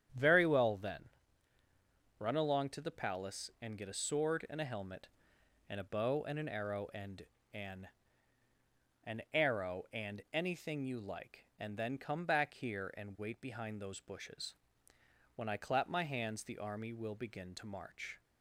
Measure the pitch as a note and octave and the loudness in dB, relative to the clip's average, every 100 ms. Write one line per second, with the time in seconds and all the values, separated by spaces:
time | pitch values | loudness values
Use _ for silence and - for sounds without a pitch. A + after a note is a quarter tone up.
0 | _ B2+ C#3+ F3+ E3+ C#3 A#2 G2+ G2 D#2 | _ 4 10 10 10 8 8 4 -2 -4
1 | - _ _ _ _ _ _ _ _ _ | -10 _ _ _ _ _ _ _ _ _
2 | _ _ G#2+ D3 D3+ C#3 C#3 - D#3 - | _ _ 2 4 4 4 2 -2 -6 -2
3 | A2 F#2 G2 - - _ A#2 G#2 G2 G2 | -2 0 -4 -6 -10 _ -8 -6 -6 -4
4 | - D3 D#3 D#3+ - D3+ C#3+ A2 F#2+ F#2 | 0 2 2 0 -2 -6 -4 -4 -4 -8
5 | - _ - _ _ _ _ G2+ G2 G#2+ | -12 _ -20 _ _ _ _ -6 -2 2
6 | A#2 D3 - D3 D3+ G#2+ G#2 G2+ G2+ G#2+ | 2 2 0 -4 -2 -2 -2 -2 -4 -6
7 | G2 F#2 - _ _ G#2+ G2 F#2+ F#2+ _ | -8 -10 -14 _ _ -8 -8 -8 -12 _
8 | _ _ _ _ _ _ _ _ _ _ | _ _ _ _ _ _ _ _ _ _
9 | - A2 - D#3 D3 A2 F2+ F#2 - A2+ | -6 -6 0 4 4 4 0 -4 -6 -6
10 | G#2 G#2 - D#3 F3+ F3 - D3+ C3 B2 | -6 -6 -4 -2 0 -2 -4 -2 -2 -4
11 | G2 E2+ - - - _ G#2+ G#2 A#2 C3 | -4 -8 -10 -18 -20 _ -6 -2 -2 -2
12 | - D3+ F3 D3+ D3 - B2+ G2+ F#2+ - | -2 -2 2 2 2 -2 -4 -2 -4 -6
13 | G#2 G2 G#2 A#2+ C3 A#2 A2 G#2+ G2 F#2+ | -10 -6 -6 -6 -8 -6 -6 -6 -6 -8
14 | - F#2 - - - - _ _ - - | -10 -12 -10 -8 -10 -10 _ _ -20 -20
15 | _ _ _ - A2 G#2 - C3 C3 F3 | _ _ _ -6 -2 -2 2 2 4 0
16 | D#3+ C3 A2 A2 - - G#2 G#2 A2+ A#2 | 0 0 0 -2 -6 -6 -4 -4 -6 -4
17 | A2 G#2 A#2 G2+ F2+ F#2 A2 G2 - - | -6 -4 -6 -6 -10 -10 -8 -8 -10 -10
18 | - - _ _ | -10 -10 _ _